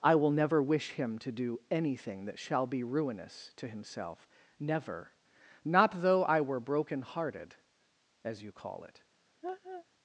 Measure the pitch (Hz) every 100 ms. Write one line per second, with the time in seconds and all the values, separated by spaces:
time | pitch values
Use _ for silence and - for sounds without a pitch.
0 | 147 165 147 147 151 156 135 151 - -
1 | 123 110 135 117 120 113 _ 165 160 123
2 | - 95 101 - - 135 127 135 120 143
3 | 143 104 85 - - - 123 110 107 -
4 | 87 85 _ _ _ _ 147 156 127 85
5 | - _ _ _ - - 147 180 214 185
6 | 185 185 180 156 139 131 120 147 151 143
7 | 123 170 156 101 - - _ _ _ _
8 | _ _ 113 104 104 - 98 95 85 -
9 | _ _ _ _ 349 381 370 370 330 _